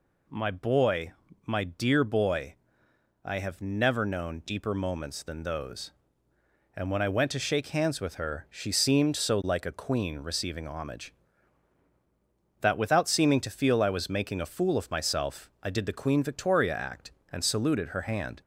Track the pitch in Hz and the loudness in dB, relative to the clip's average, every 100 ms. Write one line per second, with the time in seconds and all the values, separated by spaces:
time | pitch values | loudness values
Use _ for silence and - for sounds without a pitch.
0 | _ _ _ 107 107 92 117 135 123 87 | _ _ _ -2 -2 -2 2 4 4 2
1 | 82 - _ - - 107 92 85 120 143 | -4 -12 _ -14 -2 -2 -2 -2 4 4
2 | 120 110 101 85 69 - _ _ _ _ | 4 2 2 2 -4 -16 _ _ _ _
3 | _ _ 98 98 95 92 98 101 123 117 | _ _ -6 -4 -4 -6 -6 2 2 4
4 | 104 92 85 82 - 104 107 98 92 87 | 0 0 -2 -6 -6 -4 -2 0 0 -2
5 | 76 - - 80 82 80 67 - - _ | -6 -8 -10 -6 -4 -4 -6 -10 -14 _
6 | _ _ _ _ _ _ _ - 92 98 | _ _ _ _ _ _ _ -6 -2 0
7 | 101 98 139 131 - 147 - 156 160 143 | 2 2 0 -2 0 -2 0 0 0 0
8 | 92 - 78 73 - - 107 98 - 139 | -6 -4 -4 -4 -10 -10 -2 0 4 4
9 | 147 147 - 107 95 87 87 - - 127 | 4 0 0 0 2 0 -2 -8 -2 0
10 | 92 76 78 - 90 82 78 78 73 60 | 0 -4 -6 -4 -4 -6 -8 -8 -8 -10
11 | - _ _ _ _ _ _ _ _ _ | -14 _ _ _ _ _ _ _ _ _
12 | _ _ _ _ _ _ 104 90 107 160 | _ _ _ _ _ _ 0 2 4 4
13 | 165 - 151 139 110 - 135 117 101 92 | 4 4 6 4 0 0 2 4 4 0
14 | 85 98 101 95 82 - 185 131 - 82 | -2 -4 -2 -4 -6 -2 0 0 -2 -4
15 | - 82 69 - - _ 101 95 98 - | -2 -2 -2 -6 -20 _ -4 -2 -4 -2
16 | 135 143 143 139 185 185 98 62 65 58 | 2 2 0 -4 2 2 2 0 -6 -10
17 | - _ _ 90 - 107 131 127 80 95 | -18 _ _ -4 -2 0 0 0 0 -4
18 | 101 110 67 57 | -2 -4 -4 -8